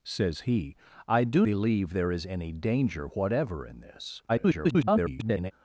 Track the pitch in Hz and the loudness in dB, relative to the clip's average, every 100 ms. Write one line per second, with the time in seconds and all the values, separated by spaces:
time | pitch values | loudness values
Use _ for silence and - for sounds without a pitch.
0 | - - 92 78 - 117 71 - - - | -10 -2 -2 0 0 0 0 -10 -20 -18
1 | - 117 120 147 214 101 110 107 90 92 | 0 2 4 4 4 2 2 2 0 0
2 | 87 87 90 92 82 80 110 123 127 82 | 0 -2 -4 -6 -6 -4 -2 0 0 -2
3 | 71 104 98 120 107 80 60 60 - - | -8 -2 0 0 -2 -6 -10 -14 -20 -18
4 | - - - 117 196 - 156 165 139 208 | -16 -16 -2 2 2 2 2 2 4 2
5 | 85 65 110 101 92 _ | 2 -2 -2 0 -2 _